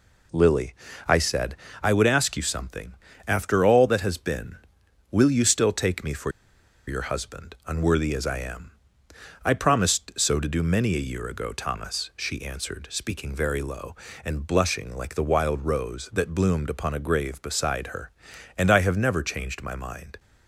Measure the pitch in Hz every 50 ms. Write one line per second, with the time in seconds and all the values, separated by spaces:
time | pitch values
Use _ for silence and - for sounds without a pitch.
0 | _ _ _ _ _ _ - 82 85 82 76 67 62 62 - _ - - - -
1 | - - 82 82 80 - - 64 60 62 - - - - - - - 104 104 104
2 | 107 117 127 143 139 - - - 76 - - 57 64 64 - - 52 62 - _
3 | _ - - - - - 101 101 - - 101 95 92 101 117 123 127 104 113 101
4 | 92 101 87 - _ 87 76 58 57 - - - - _ _ _ _ _ _ _
5 | _ _ - 101 127 147 135 120 120 - - - 117 107 101 - - 92 87 -
6 | - 78 71 - - 69 - _ _ _ _ _ _ _ _ _ _ 67 69 65
7 | - - 67 - - - - - - 78 - _ _ - 80 80 82 85 82 78
8 | 78 76 71 67 67 71 65 65 64 64 58 60 - - _ _ _ _ _ _
9 | _ _ - - - - - - - 131 131 - - 147 143 123 92 82 - -
10 | _ - - - - - 71 73 73 73 71 85 82 82 90 104 123 113 85 73
11 | 69 65 62 60 58 60 57 - 58 58 57 - - 69 60 55 55 - - -
12 | - - _ - - - - - - 69 65 62 - - - - - - - -
13 | - - 90 - - 69 67 65 76 73 71 71 69 67 67 - - - - -
14 | - - - - - 80 76 73 71 - 85 90 92 92 - - - 60 62 65
15 | 65 67 - - 76 73 80 78 80 76 73 69 69 78 76 69 62 60 62 67
16 | - - - 95 - 80 82 95 95 95 87 80 73 78 76 - 85 78 73 73
17 | 71 78 82 76 71 67 65 - - 73 - - - 76 65 64 - - - -
18 | - - _ _ - - - - - - _ - 92 95 107 101 90 98 90 101
19 | 117 131 95 82 69 - - 69 65 65 - - - - 64 65 64 62 62 -
20 | - - - - _ _ _ _ _